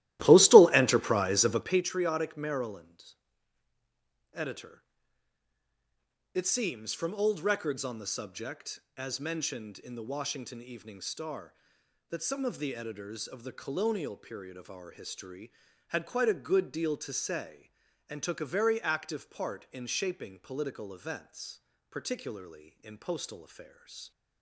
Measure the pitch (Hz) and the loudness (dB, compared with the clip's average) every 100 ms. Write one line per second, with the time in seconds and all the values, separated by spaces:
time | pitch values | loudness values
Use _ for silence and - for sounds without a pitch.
0 | _ - - 175 - 226 170 135 120 120 | _ 0 12 12 12 12 12 8 6 2
1 | - 110 95 101 113 113 - 185 175 185 | 4 2 2 2 2 0 0 -2 0 -2
2 | 175 160 160 - 147 139 117 95 82 87 | -2 -2 -4 -6 -6 -4 -6 -10 -18 -20
3 | - - _ _ _ _ _ _ _ _ | -20 -20 _ _ _ _ _ _ _ _
4 | _ _ _ 170 143 117 - - _ _ | _ _ _ -8 -8 -8 -16 -20 _ _
5 | _ _ _ _ _ _ _ _ _ _ | _ _ _ _ _ _ _ _ _ _
6 | _ _ _ 185 180 - 202 117 110 - | _ _ _ -4 -2 -2 -2 -4 -10 -6
7 | 170 202 214 190 185 202 156 131 131 113 | -6 0 0 0 -2 0 -2 -4 -6 -8
8 | 101 - 104 92 117 151 - - _ - | -8 -8 -8 -10 -10 -10 -14 -16 _ -12
9 | 135 123 151 165 143 123 107 98 127 120 | -8 -6 -6 -4 -6 -6 -10 -14 -12 -10
10 | 113 143 135 139 123 120 123 120 110 98 | -6 -6 -6 -8 -10 -12 -12 -14 -14 -12
11 | - - 160 127 85 _ _ _ _ _ | -12 -8 -8 -10 -12 _ _ _ _ _
12 | _ 165 - 277 262 147 143 117 113 101 | _ -8 -6 -4 -4 -4 -6 -6 -8 -8
13 | 101 110 - 131 123 - - 147 220 214 | -10 -10 -12 -10 -12 -10 -8 -2 -2 -2
14 | 139 101 - 107 92 92 90 92 87 82 | -6 -10 -12 -12 -10 -14 -14 -14 -16 -14
15 | 92 - 95 90 113 _ _ _ _ 170 | -14 -12 -14 -14 -16 _ _ _ _ -6
16 | 170 240 233 165 120 190 156 151 160 147 | -4 0 0 0 0 0 0 -4 -2 -2
17 | - 127 - 170 87 73 - _ _ _ | -6 -8 -6 -6 -8 -16 -20 _ _ _
18 | _ 147 175 156 143 180 226 220 170 156 | _ -8 -6 -6 -4 0 0 0 -2 -4
19 | - 147 - - 160 98 - 131 120 - | -4 -12 -12 -8 -8 -8 -12 -12 -6 -4
20 | 190 180 110 95 - 135 143 - 104 92 | -4 -6 -14 -16 -10 -6 -6 -6 -12 -10
21 | 151 123 73 - - - _ _ _ 143 | -10 -10 -12 -16 -16 -18 _ _ _ -10
22 | - 165 131 104 90 78 78 _ 110 107 | -6 -6 -6 -10 -12 -18 -20 _ -18 -12
23 | - 165 - 95 78 - 78 - - - | -6 -6 -6 -14 -16 -20 -20 -20 -20 -20
24 | - _ _ _ | -20 _ _ _